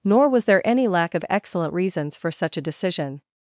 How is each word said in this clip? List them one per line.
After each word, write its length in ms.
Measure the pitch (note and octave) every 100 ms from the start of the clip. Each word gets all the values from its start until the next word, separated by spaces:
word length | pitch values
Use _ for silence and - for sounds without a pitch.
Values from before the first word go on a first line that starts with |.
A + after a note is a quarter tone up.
Nor 260 | G3 A3 C#4+
was 160 | B3+
there 200 | A3 G3
any 220 | - B3 A#3+
lack 280 | F3 E3+
of 120 | E3 -
excellent 460 | G#3 - F3+ D#3+
reasons 420 | F3 F#3 F3 D3 -
for 160 | E3+
such 240 | - F#3 -
a 60 |
decision. 600 | D3+ D3+ F#3 F3 C#3+ C#3 _ _